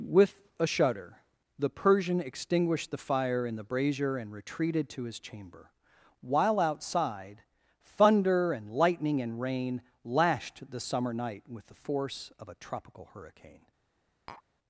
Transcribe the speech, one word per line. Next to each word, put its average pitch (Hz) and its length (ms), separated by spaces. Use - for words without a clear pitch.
With 175 380
a 165 60
shudder 107 560
the 139 100
Persian 180 540
extinguished 165 680
the 139 60
fire 127 500
in 113 100
the 107 80
brazier 135 520
and 110 160
retreated 160 580
to - 120
his 117 180
chamber, 87 520
while 170 360
outside 127 840
thunder 185 720
and 107 160
lightning 151 500
and 117 180
rain 127 440
lashed 135 680
the 127 100
summer 123 320
night 117 380
with 113 160
the - 80
force - 680
of 104 80
a 90 60
tropical - 580
hurricane. 78 540